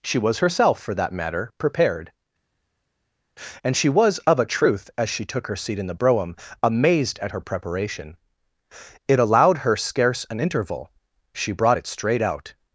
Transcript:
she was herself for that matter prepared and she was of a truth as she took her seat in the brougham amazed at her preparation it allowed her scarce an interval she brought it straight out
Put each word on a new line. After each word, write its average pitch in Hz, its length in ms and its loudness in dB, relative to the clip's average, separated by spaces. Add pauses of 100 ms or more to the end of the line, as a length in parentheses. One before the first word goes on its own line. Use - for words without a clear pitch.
she - 140 -4
was 113 220 2
herself 175 420 2
for 104 140 -6
that 90 180 -2
matter 87 460 -4
prepared 127 520 0 (1500)
and 131 120 0
she - 140 2
was 196 380 2
of 156 120 4
a 117 60 2
truth - 540 0
as 113 100 -2
she - 160 -6
took - 220 -8
her 104 80 -6
seat 101 240 -6
in 95 80 -6
the 87 80 -6
brougham 101 420 0 (260)
amazed 127 580 2
at 104 100 -6
her 98 100 -8
preparation 90 800 -6 (880)
it 131 140 4
allowed 127 380 6
her 113 180 2
scarce - 520 -2
an 113 120 -6
interval 101 500 -4 (420)
she - 200 -6
brought 113 260 2
it 78 100 -8
straight 113 360 -4
out 80 320 -4 (200)